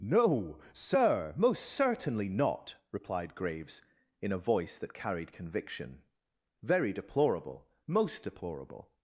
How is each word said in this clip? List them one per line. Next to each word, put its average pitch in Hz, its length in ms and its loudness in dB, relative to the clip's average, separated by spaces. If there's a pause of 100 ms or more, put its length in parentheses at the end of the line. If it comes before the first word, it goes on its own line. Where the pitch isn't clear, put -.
"No, 127 560 4 (140)
sir, 120 640 2
most 220 260 4
certainly 151 640 2
not," 98 480 0 (160)
replied 87 440 -6
Graves, 80 480 -4 (360)
in 101 120 -4
a 95 80 0
voice 98 400 0
that - 160 -10
carried 85 360 -6
conviction. 76 760 -8 (580)
"Very 123 320 0
deplorable, 92 760 -2 (180)
most 180 380 -2
deplorable. 71 680 -10 (120)